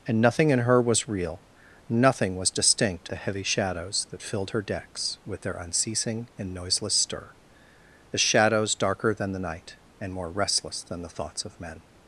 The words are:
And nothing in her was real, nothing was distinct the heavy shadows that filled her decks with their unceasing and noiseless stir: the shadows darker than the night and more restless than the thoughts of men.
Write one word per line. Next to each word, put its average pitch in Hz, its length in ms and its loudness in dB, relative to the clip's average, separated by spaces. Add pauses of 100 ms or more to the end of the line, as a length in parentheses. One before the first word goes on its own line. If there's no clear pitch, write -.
And 113 120 2
nothing 120 300 6
in 127 100 4
her 123 220 6
was 117 260 2
real, 87 360 -4 (440)
nothing 117 480 4
was 92 160 0
distinct - 580 2
the 98 60 -6
heavy 98 280 -4
shadows 92 680 -2
that - 120 -12
filled 98 280 -4
her 113 120 0
decks - 640 -6
with 98 160 -8
their 92 160 -4
unceasing 110 800 -4
and 95 140 -6
noiseless 92 420 -4
stir: - 380 -2 (800)
the 104 60 -4
shadows 110 580 4
darker 104 380 0
than 98 200 -4
the 95 60 -6
night 85 380 -8 (240)
and 95 120 -8
more 90 180 -6
restless 95 520 -2
than 85 180 -8
the 85 80 -10
thoughts - 360 -8
of - 160 -14
men. 82 220 -12 (240)